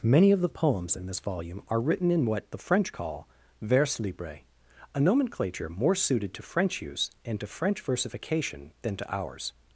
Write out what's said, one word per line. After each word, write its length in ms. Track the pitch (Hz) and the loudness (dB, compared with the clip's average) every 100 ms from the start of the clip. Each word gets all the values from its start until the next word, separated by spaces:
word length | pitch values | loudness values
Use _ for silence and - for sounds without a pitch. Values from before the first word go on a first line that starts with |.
Many 280 | 113 139 196 | 6 8 8
of 100 | 196 | 6
the 80 | 175 | 2
poems 460 | - 156 101 87 | 2 2 2 0
in 100 | 92 | -2
this 140 | 92 92 | -2 -4
volume 420 | - 90 85 87 - | -4 -4 -6 -10 -2
are 120 | 113 | 0
written 300 | 127 165 175 | 0 2 2
in 160 | 175 | 2
what 240 | 117 107 - | 2 0 -4
the 80 | 92 | -12
French 340 | - 196 196 | 0 2 2
call 360 | - 85 73 - _ _ _ | -4 -6 -6 -12 _ _ _
"Vers 380 | 107 127 143 - | 2 4 4 0
Libre", 400 | 104 87 85 73 _ _ _ - - | -4 -4 -8 -10 _ _ _ -20 -8
a 40 | 143 | 2
nomenclature 720 | 151 262 254 - 101 - 80 | 4 4 0 -2 -4 -4 -8
more 240 | 87 135 | 0 2
suited 400 | 190 - 123 101 | 2 2 0 0
to 80 | - | -8
French 400 | - 165 190 - | -4 0 0 -2
use 300 | 73 - - _ | -8 -4 -6 _
and 160 | - 107 | -6 -6
to 60 | |
French 340 | 107 - 175 - | -6 -2 -2 -2
versification 920 | - 127 - - - 160 - 69 71 _ | -2 -2 -2 -6 -2 -2 -2 -8 -14 _
than 160 | 110 98 | -4 -4
to 180 | 98 | -4
ours. 380 | 98 80 - - _ _ | -4 -4 -6 -10 _ _